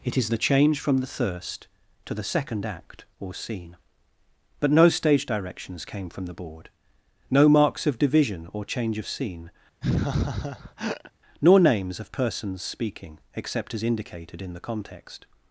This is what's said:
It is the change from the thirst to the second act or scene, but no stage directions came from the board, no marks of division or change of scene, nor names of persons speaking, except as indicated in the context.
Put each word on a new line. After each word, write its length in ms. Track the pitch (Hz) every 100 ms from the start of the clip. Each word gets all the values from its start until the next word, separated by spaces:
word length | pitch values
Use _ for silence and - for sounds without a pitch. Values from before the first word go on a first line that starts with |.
It 140 | 123 131
is 120 | 110
the 80 | 113
change 420 | - 139 147 147
from 200 | - 131
the 80 | 127
thirst 600 | - 110 90 - - - _ _ _
to 100 | -
the 80 | 104
second 420 | 107 160 139 107
act 400 | 107 87 _ - - _
or 160 | 92
scene, 400 | 90 - 104 87 87 _ _ _ _ _ _ _ _
but 120 | 143
no 180 | 151 170
stage 380 | - 156 143 -
directions 580 | 110 92 - - 90
came 240 | - 101 92
from 160 | -
the 80 | 90
board, 380 | 87 85 80 - _ _ _ _ _ _
no 200 | 135 147
marks 360 | 151 147 -
of 140 | 156 120
division 480 | 139 156 131 87 82
or 120 | 104
change 320 | 101 131 113 107
of 120 | -
scene, 420 | - 123 85 85 _ _ _ - - 147 - - - 147 - - - 302 - - _ _ _
nor 180 | 160 196
names 400 | 165 110 92 90
of 100 | 107
persons 520 | - 120 - 104 92
speaking, 560 | - - 110 - 80 78 _ -
except 380 | - 120 -
as 100 | 110
indicated 560 | 117 110 - 87 82 85
in 140 | 92
the 80 | 87
context. 640 | - 110 101 92 - - - _ _